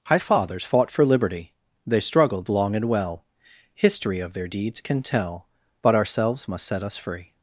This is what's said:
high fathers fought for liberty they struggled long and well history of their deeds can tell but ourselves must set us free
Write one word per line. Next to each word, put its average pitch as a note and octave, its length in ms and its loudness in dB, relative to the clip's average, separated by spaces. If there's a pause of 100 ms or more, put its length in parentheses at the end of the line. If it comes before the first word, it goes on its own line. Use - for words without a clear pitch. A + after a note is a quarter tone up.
high E3 140 4
fathers F#2 460 0
fought B2 260 2
for D3+ 140 4
liberty G2+ 480 0 (320)
they A2+ 140 2
struggled G#2 500 2
long G2+ 260 2
and A2 100 -2
well G2 400 -2 (480)
history G#2+ 460 0
of F2+ 140 -8
their F#2 140 -6
deeds G2+ 340 -4
can C#3 200 -2
tell G2 460 -4 (340)
but A2+ 140 6
ourselves A2+ 540 -2
must F2+ 160 -4
set G2 180 -4
us G2+ 140 -8
free F2 460 -12